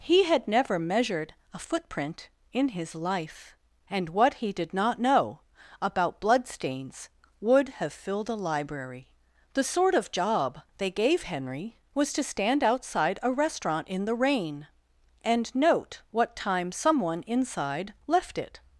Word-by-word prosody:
He 360 +4 +7
had 330 -9 +2
never 215 -4 +3
measured 170 -3 0 0.2
a - - -11
footprint 170 - -5 0.2
in 265 +4 +2
his 170 -7 -7
life, 170 -1 -5 0.3
and 185 -5 -3
what 245 - +5
he 215 -5 -4
did 170 -2 -5
not 220 +4 +1
know 260 +3 +3 0.4
about 185 -4 0
bloodstains 195 - 0 0.3
would 260 +5 +5
have 155 -4 -3
filled 205 +3 -5
a 230 - -1
library. 145 -8 -5 0.5
The 270 - +3
sort 360 +8 +3
of - - +2
job - - 0 0.2
they 195 -1 -2
gave 250 - +3
Henry 145 - -7 0.2
was 290 0 +1
to 300 - 0
stand 250 +3 +1
outside 225 -4 +2
a 245 +1 +2
restaurant 255 - -1
in 190 0 -3
the 225 +2 0
rain, 185 - 0 0.6
and 230 +2 +1
note 310 +2 +3
what 235 +1 +1
time 180 -3 -2
someone 245 - +2
inside 210 - -2
left 355 +4 +1
it. - - -7
210 Hz, 145 wpm, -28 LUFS, 170-260 Hz, 0.6 s, He